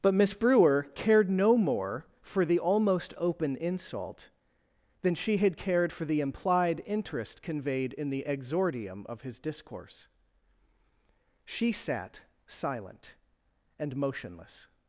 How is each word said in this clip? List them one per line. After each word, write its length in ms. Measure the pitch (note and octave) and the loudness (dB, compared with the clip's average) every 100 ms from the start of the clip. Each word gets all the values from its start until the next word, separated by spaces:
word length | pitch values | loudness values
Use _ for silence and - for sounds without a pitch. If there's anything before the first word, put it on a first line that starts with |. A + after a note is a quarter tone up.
But 120 | G3 | 4
Miss 200 | F#3+ G3 | 4 2
Brewer 540 | - A#3 C4 E3 C#3 D3 | 2 4 8 8 6 0
cared 340 | - A3 G#3+ F#3+ | -4 4 4 4
no 280 | F#3 G#3 A#3+ | 4 4 4
more 500 | E3+ A2+ F#2+ A#2 - _ | 4 0 -2 -6 -10 _
for 240 | - F#3+ | -4 0
the 140 | D#3+ E3+ | 2 2
almost 540 | E3+ G#3 G#3 F3+ - - | 2 2 2 0 -2 -2
open 380 | F3 E3+ D3+ | -2 0 -2
insult, 760 | C3+ E3+ F3+ - A2 F2+ - - _ _ _ _ _ _ _ | -2 -4 -4 -6 -8 -8 -10 -20 _ _ _ _ _ _ _
than 140 | F#3 | -2
she 220 | E3+ - G#3 | 0 0 2
had 200 | G3+ E3 | 2 0
cared 360 | G3 F3 E3+ | 0 0 0
for 140 | - D#3 | -2 -2
the 140 | D3+ | 0
implied 640 | C#3 - F#3 F3+ F3 E3+ - | 0 -2 0 2 2 0 -2
interest 560 | G#3+ G#3 C3+ G#2+ - | -4 -2 -6 -6 -10
conveyed 520 | - D3+ C#3 C3 B2+ | -8 -4 -2 -2 -2
in 160 | - D3 | -4 -4
the 140 | C3+ D3 | -4 -4
exordium 800 | C#3 B2+ D#3+ F#3 B2+ G2 F#2+ - | -6 -4 -2 0 -2 -8 -10 -12
of 160 | A#2 | -10
his 180 | C3 A2+ | -12 -8
discourse. 680 | D#3 D3+ - F#2+ F2 - - _ _ _ _ _ _ _ _ _ _ _ _ _ | -8 -8 -12 -14 -14 -20 -20 _ _ _ _ _ _ _ _ _ _ _ _ _
She 280 | - - A#3 | -12 -2 -2
sat 500 | - - A#2+ F#2 - _ _ _ | -2 -4 -6 -8 -16 _ _ _
silent 680 | - D#3 B2 F#2+ - - - _ _ _ _ _ _ | -8 -6 -6 -10 -18 -20 -20 _ _ _ _ _ _
and 180 | D3+ C3 | -6 -2
motionless. 720 | C#3 C3 G2+ F2 - - - _ | -4 -4 -12 -14 -18 -18 -20 _